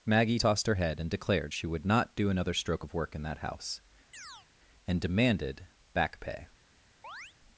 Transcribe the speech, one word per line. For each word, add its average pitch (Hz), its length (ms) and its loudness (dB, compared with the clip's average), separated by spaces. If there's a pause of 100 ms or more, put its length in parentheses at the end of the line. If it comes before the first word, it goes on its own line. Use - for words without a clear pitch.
Maggie 113 340 4
tossed 107 320 2
her 104 80 4
head 78 240 0
and 82 100 -2
declared 82 440 0
she - 140 -6
would 80 180 -4
not 107 300 2
do 101 140 2
another 90 240 2
stroke - 320 -2
of 78 120 -12
work 80 200 -4
in 78 80 -6
that 76 160 -6
house, - 420 -8 (1040)
and 90 140 0
demanded 87 680 0 (260)
back 80 260 0
pay. - 280 -10 (1120)